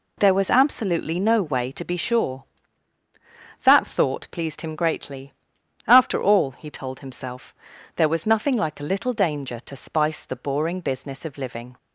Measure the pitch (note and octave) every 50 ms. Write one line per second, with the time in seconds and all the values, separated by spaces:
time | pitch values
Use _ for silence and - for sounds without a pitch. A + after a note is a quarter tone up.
0 | _ _ _ _ G#3 G3 F#3 G3 G3 - A#3 B3+ C4+ C#4+ - - A3+ F#3+ E3+ D#3
1 | - D3 E3 F3+ G3 A3 A3+ A3 F3+ D3 C#3+ B2 B2 C3 - - D#3+ D3+ F3 E3
2 | - - A#3 A#3 F#3 C3+ C3 C3 - _ _ _ _ _ _ _ _ _ _ _
3 | _ _ _ _ _ _ - - - - - _ - B3+ C#4+ - F#3+ - - -
4 | D#3 C3 C#3 - - - - E3+ E3 D#3+ - - - D#3+ D#3 - E3+ E3 D#3 -
5 | - - C#3+ C3+ C3+ C#3+ _ _ _ _ _ _ _ _ _ _ _ - A#3+ C4
6 | - - - - - G3 G#3 G3 D3+ C3+ C3 - - D3+ - - C#3+ C3 C3 -
7 | - C3+ B2+ - - B2+ B2 C3 - - _ _ - - - - - - _ -
8 | E3 D3+ D#3+ E3 - G#3+ A3 G#3 - C#4+ C4 A3+ F3 D3+ _ - D3 D3+ F#3+ G3
9 | - B3+ A#3 - F#3+ D#3+ D3+ D3 C#3 - A#2+ A2+ _ - C#3 - - - - D#3
10 | D3+ D#3 D#3 - - _ C3+ - - C#3+ C3+ D3 D#3 E3 F3+ F#3 F3 D3 C3 -
11 | - C#3+ C3+ - - D3+ - - C3+ B2 - A#2 A#2+ B2 B2 _ _ _